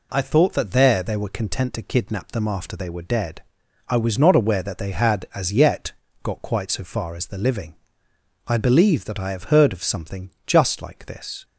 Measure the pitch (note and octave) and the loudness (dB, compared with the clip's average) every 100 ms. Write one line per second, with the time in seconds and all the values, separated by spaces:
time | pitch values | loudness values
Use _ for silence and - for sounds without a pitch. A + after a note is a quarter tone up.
0 | _ B2+ - D3+ F3+ - G#2+ B2 C3+ G2+ | _ -4 2 4 4 0 0 4 4 4
1 | F2+ G#2+ G#2 - A2 - B2+ - - B2+ | 0 -2 -4 -4 -4 -2 -2 -6 -2 -2
2 | G2+ G#2 - A#2 G#2+ F#2+ - F2+ F#2 F2 | 0 -8 -6 -4 -2 -2 -6 -8 -6 -8
3 | F2 A#2+ E2+ - _ _ _ _ - A#2+ | -2 -2 -2 -10 _ _ _ _ -4 0
4 | A#2 G#2+ D#3 D#3 G#2 G2+ F#2+ F#2+ G2+ F#2 | 0 4 4 6 2 0 -2 -6 -6 0
5 | A#2 G#2 - G#2 F2+ G2+ D3 - - _ | 2 2 -4 -8 -2 2 2 2 -10 _
6 | _ _ - F#2+ - A2+ F#2+ - F#2 A2+ | _ _ -8 -8 -4 -4 -4 -8 -6 -6
7 | E2+ E2+ - G2 A#2+ A2+ D#2+ - _ _ | -6 -8 -10 -2 -2 -2 -10 -18 _ _
8 | _ _ _ _ - A#2+ B2 C3+ G#3 C3+ | _ _ _ _ -4 0 4 4 4 2
9 | - G2 F#2+ F#2+ - D3+ C#3+ F2+ - F#2 | -2 -6 -6 -6 2 4 4 2 -6 -6
10 | D#2+ F#2+ F#2 _ - E3+ C3 - D#2+ - | -6 -10 -12 _ 2 2 2 -4 -10 -14
11 | - - - - - | -14 -14 -12 -16 -18